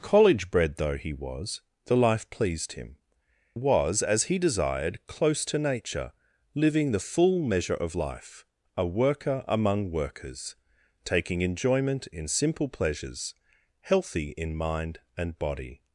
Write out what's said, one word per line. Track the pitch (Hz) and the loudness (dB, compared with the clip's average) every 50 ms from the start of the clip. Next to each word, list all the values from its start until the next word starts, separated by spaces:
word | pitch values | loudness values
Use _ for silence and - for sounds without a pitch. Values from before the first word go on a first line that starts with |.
College | - - - 208 220 202 160 104 - - | 0 6 6 8 8 8 6 4 0 0
bred | - 90 82 78 71 | 2 2 2 2 0
though | - 78 73 71 | -2 -2 -2 -2
he | 67 - 78 73 | -4 -4 -8 -6
was, | 67 69 65 64 65 90 113 - - _ _ _ _ _ | -6 -8 -8 -8 -8 -8 -10 -10 -12 _ _ _ _ _
the | - 123 | 2 4
life | 127 120 113 110 107 - _ | 4 6 4 4 2 -4 _
pleased | - - 117 92 82 78 - - - | -4 -2 0 0 0 -4 -6 -8 -10
him. | 67 60 57 - _ _ _ _ _ _ _ _ _ _ _ | -12 -12 -14 -16 _ _ _ _ _ _ _ _ _ _ _
Was, | _ 117 127 139 123 85 71 78 98 107 | _ -4 2 4 4 4 4 2 0 0
as | - - 107 110 - | 0 2 2 0 2
he | - 180 190 | 0 0 2
desired, | 175 170 117 98 78 67 67 67 73 85 104 - _ | 2 0 2 2 0 0 0 -2 -2 -4 -6 -6 _
close | - - - 170 156 151 - - | -18 -4 0 2 2 2 0 -4
to | - - 151 | -4 -2 -2
nature, | 151 147 131 113 - - - 71 64 60 _ _ _ _ _ _ _ _ _ | 0 -2 -2 -4 -6 -6 -6 -6 -8 -8 _ _ _ _ _ _ _ _ _
living | 143 151 151 147 156 151 139 | 2 2 4 4 2 2 2
the | 110 95 | 0 0
full | - - - 165 175 185 185 180 | -2 -2 2 4 4 4 4 2
measure | 160 120 95 90 85 - 92 | 2 2 2 0 2 0 -2
of | - 85 85 85 | -2 -2 -4 -2
life, | 87 78 69 64 60 - - - - - _ _ _ _ _ _ | -4 -4 -4 -6 -10 -14 -20 -20 -20 -20 _ _ _ _ _ _
a | - 92 | -2 -2
worker | 87 87 107 127 139 147 _ - 147 135 135 - | -2 0 2 2 2 2 _ -2 -4 -4 -4 -2
among | - 107 113 107 101 101 104 101 90 | -2 0 2 2 2 2 2 -2 -2
workers, | 82 80 71 69 - - - 67 64 - - - - _ _ _ _ _ _ _ _ _ _ | -2 -2 -4 -4 -6 -12 -14 -14 -12 -12 -14 -14 -16 _ _ _ _ _ _ _ _ _ _
taking | - 95 87 82 - 90 87 | 0 0 0 2 0 0 0
enjoyment | 90 90 90 87 - 127 127 135 135 135 135 135 - - | 0 0 0 0 0 2 2 2 2 -2 -2 -4 -6 -10
in | - 82 78 76 | -10 -10 -6 -4
simple | - - 143 156 160 - 151 127 | -2 0 0 0 0 -2 -4 -4
pleasures, | - - 92 78 73 - - 65 60 - - - - _ _ _ _ _ _ _ _ _ | -2 -2 -2 -2 -2 -4 -8 -10 -10 -10 -12 -12 -14 _ _ _ _ _ _ _ _ _
healthy | _ - 190 190 - - - 85 76 71 - | _ 2 2 2 2 0 -4 -4 -4 -4 -6
in | - 82 80 78 | -6 -6 -4 -4
mind | 78 78 80 80 80 80 80 82 - _ _ _ | -2 -2 -2 -2 -2 -4 -6 -8 -12 _ _ _
and | - 87 85 80 _ | -6 -6 -6 -4 _
body. | 80 73 71 69 65 62 65 _ _ _ | -4 -4 -4 -6 -8 -12 -14 _ _ _